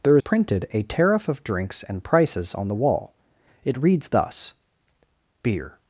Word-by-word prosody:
There 145 0 +8
printed 200 - +1
a 105 -1 -1
tariff 185 - +2
of 150 -1 -3
drinks 95 +2 -3
and 95 -2 -9
prices 145 - +2
on 100 0 -5
the 105 - -2
wall. 140 +6 0 0.5
It 135 -2 -1
reads 170 +2 +2
thus: - - -1 0.9
Beer - - -3
140 Hz, 155 wpm, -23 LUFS, 100-165 Hz, 0.9 s, There